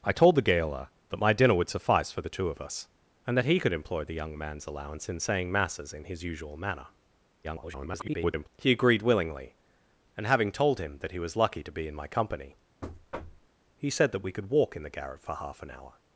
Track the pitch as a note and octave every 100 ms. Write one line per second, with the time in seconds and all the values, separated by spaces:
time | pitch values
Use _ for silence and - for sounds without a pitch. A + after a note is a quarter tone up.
0 | - - E3+ D3+ G#2 F2 D#2+ C2+ C2+ _
1 | _ - G#2 G#2+ B2+ F2+ F2 - - F#2
2 | - - D#2+ - F2+ D#2 C#2+ - - _
3 | _ _ - B2 B2 F3+ A#2 E2 D2+ E2+
4 | D2+ D#2+ D#2 D2+ D2+ D2+ D2 D2 D2 D#2
5 | - E2+ - G2 F2+ G2+ F2+ - D2 D2+
6 | D2+ E2+ F2 D#2 D2+ D2+ G2 D#2 C2 _
7 | _ _ _ _ D#2 E2+ - C#2+ D2 G#2
8 | - F2 E2+ D#2 D2 _ C3+ A#2+ B2 A2+
9 | A2+ A2 E2 C#2 C2 _ _ _ _ _
10 | _ - G#2+ B2+ G#2 - D3 B2 D#2+ C#2
11 | - F2+ E2+ G#2 A2 - D2+ D#2+ D#2 D2
12 | D2 - A2 D2+ C#2 _ _ _ - -
13 | _ - - - _ _ _ _ C#3+ -
14 | C#3+ G#2 F#2+ G2 G2 D3 C3+ E2+ D2+ -
15 | C#2 C#2 - D2+ D2 C#2 D2 B1+ C2 _
16 | _